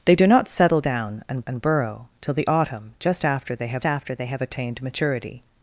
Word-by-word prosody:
They 175 - +8
do 190 +1 +7
not 245 +6 +6
settle 170 -4 +5
down 115 -7 -4
and 130 -3 -5
and 125 -3 -7
burrow 125 -7 -1
till 145 - -3
the 150 - -1
autumn 115 -9 -1
just 180 0 +1
after 135 -4 -1
they 120 0 -6
have 125 +4 -6
after 145 -4 -2
they 125 0 -7
have 135 +1 -6
attained 125 -1 -4
maturity. 130 -2 -4
130 Hz, 215 wpm, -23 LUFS, 120-155 Hz, -, They